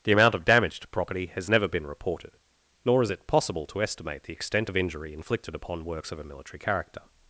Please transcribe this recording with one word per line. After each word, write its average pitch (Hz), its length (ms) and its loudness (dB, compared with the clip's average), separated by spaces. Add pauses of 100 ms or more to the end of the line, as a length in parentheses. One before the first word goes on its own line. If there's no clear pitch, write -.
The 110 80 2
amount 107 240 8
of 82 100 -6
damage 113 360 4
to - 80 -16
property 92 400 -4
has 92 220 -8
never 104 180 6
been 80 180 -4
reported 78 460 -6 (520)
nor 123 180 4
is 101 100 0
it - 160 -6
possible 87 400 0
to 101 160 -4
estimate 76 420 -6
the 85 80 -12
extent 104 380 -2
of 92 80 -6
injury 80 380 -2
inflicted 78 420 -4
upon 82 300 -8
works 82 260 -8
of 78 80 -10
a 73 40 -12
military 71 360 -16
character. - 420 -4 (280)